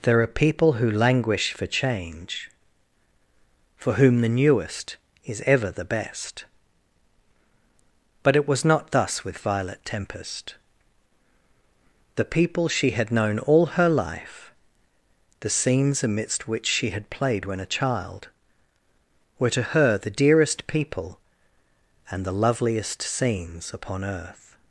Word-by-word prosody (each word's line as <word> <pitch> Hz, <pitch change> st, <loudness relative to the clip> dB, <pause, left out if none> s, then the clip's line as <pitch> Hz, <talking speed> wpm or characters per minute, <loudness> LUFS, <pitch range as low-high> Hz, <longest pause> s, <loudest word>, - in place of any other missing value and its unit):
There 115 Hz, -1 st, +5 dB
are 115 Hz, -, +3 dB
people 155 Hz, +6 st, +3 dB
who 120 Hz, 0 st, 0 dB
languish 115 Hz, -1 st, +2 dB
for -, -, -6 dB
change, 90 Hz, -9 st, -4 dB, 1.3 s
for -, -, -2 dB
whom 125 Hz, -2 st, +6 dB
the 115 Hz, -, +2 dB
newest 135 Hz, +5 st, +1 dB, 0.3 s
is -, -, -8 dB
ever 135 Hz, -8 st, +4 dB
the -, -, -9 dB
best; -, -, -6 dB, 1.8 s
but 140 Hz, 0 st, +5 dB
it 145 Hz, -1 st, +3 dB
was 140 Hz, -1 st, +1 dB
not 155 Hz, -2 st, +3 dB
thus -, -, 0 dB
with -, -, -9 dB
Violet 100 Hz, -2 st, -5 dB
Tempest. 105 Hz, -3 st, -9 dB, 1.6 s
The -, -, 0 dB
people 170 Hz, 0 st, +1 dB
she 135 Hz, -4 st, +2 dB
had 115 Hz, -1 st, -2 dB
known 110 Hz, -2 st, +1 dB
all 150 Hz, +8 st, +5 dB
her 175 Hz, +3 st, +3 dB
life, 85 Hz, -, -4 dB, 0.9 s
the -, -, -4 dB
scenes 135 Hz, +2 st, +2 dB
amidst 110 Hz, -3 st, -2 dB
which 110 Hz, 0 st, -5 dB
she -, -, +2 dB
had 105 Hz, +2 st, -9 dB
played 125 Hz, -9 st, -2 dB
when 95 Hz, -1 st, -6 dB
a 95 Hz, -, -4 dB
child, 125 Hz, -7 st, -4 dB, 1.1 s
were 120 Hz, -2 st, +1 dB
to 125 Hz, -, +1 dB
her 140 Hz, -7 st, +3 dB
the 105 Hz, 0 st, -9 dB
dearest 150 Hz, +1 st, +5 dB
people 150 Hz, -2 st, -5 dB, 0.9 s
and 95 Hz, +1 st, -7 dB
the 95 Hz, -, -4 dB
loveliest 115 Hz, +1 st, 0 dB
scenes 85 Hz, -9 st, -3 dB
upon 95 Hz, 0 st, -9 dB
earth. 90 Hz, -3 st, -10 dB
120 Hz, 130 wpm, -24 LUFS, 100-140 Hz, 1.8 s, whom